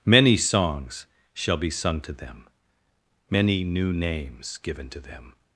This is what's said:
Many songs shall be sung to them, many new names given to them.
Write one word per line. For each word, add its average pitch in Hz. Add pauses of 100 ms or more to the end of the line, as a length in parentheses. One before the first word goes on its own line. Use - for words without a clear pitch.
Many 123
songs 78 (260)
shall -
be 82
sung 80
to -
them, - (800)
many 98
new 90
names 80
given 71
to 69
them. 64 (220)